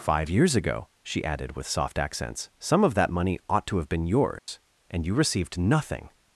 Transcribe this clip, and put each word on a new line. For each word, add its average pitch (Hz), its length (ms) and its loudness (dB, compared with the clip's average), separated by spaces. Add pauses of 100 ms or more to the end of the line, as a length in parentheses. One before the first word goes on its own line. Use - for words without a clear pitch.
Five 78 300 0
years 143 240 4
ago," 76 320 0 (160)
she - 200 -4
added, 69 320 -6
with 67 120 -8
soft - 320 -2
accents, 69 580 -6
"some - 260 4
of 143 120 2
that 104 160 4
money 87 260 0 (100)
ought 104 200 0
to 104 100 -2
have 80 100 -2
been 82 200 -2
yours, - 500 0 (320)
and 80 160 -4
you 90 80 -2
received 107 460 0
nothing." 104 500 0 (260)